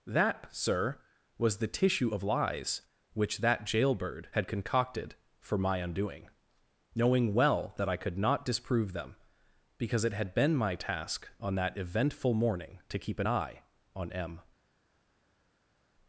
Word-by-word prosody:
That, -, -, +2 dB
Sir, -, -, 0 dB, 0.4 s
was 115 Hz, -3 st, +2 dB
the 110 Hz, 0 st, -1 dB
tissue 190 Hz, -, +3 dB
of 105 Hz, -3 st, -2 dB
lies 105 Hz, +2 st, 0 dB, 0.3 s
which 105 Hz, -1 st, 0 dB
that 115 Hz, -1 st, +3 dB
jailbird 125 Hz, +5 st, +1 dB
had -, -, +1 dB
concocted 125 Hz, +3 st, -1 dB, 0.3 s
for 105 Hz, -, -2 dB
my 95 Hz, -1 st, +1 dB
undoing, 90 Hz, +3 st, -4 dB, 0.6 s
knowing 120 Hz, -2 st, +4 dB
well 140 Hz, +5 st, +4 dB
that 100 Hz, -2 st, 0 dB
I 90 Hz, -, +1 dB
could 95 Hz, 0 st, -5 dB
not 130 Hz, +8 st, +2 dB
disprove 120 Hz, -4 st, 0 dB
them -, -, -8 dB, 0.6 s
because 115 Hz, -1 st, 0 dB
it 115 Hz, -, +2 dB
had 100 Hz, -3 st, -4 dB
been 155 Hz, +2 st, +5 dB
my 105 Hz, -9 st, +1 dB
task -, -, -4 dB
on 100 Hz, -1 st, -2 dB
that 95 Hz, +1 st, -1 dB
eventful 115 Hz, +7 st, +1 dB
morning 110 Hz, -6 st, 0 dB
to -, -, -3 dB
keep -, -, -6 dB
an -, -, +1 dB
eye -, -, -1 dB, 0.3 s
on 95 Hz, -3 st, -6 dB
M. 85 Hz, -1 st, -7 dB
110 Hz, 145 wpm, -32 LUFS, 95-120 Hz, 0.6 s, been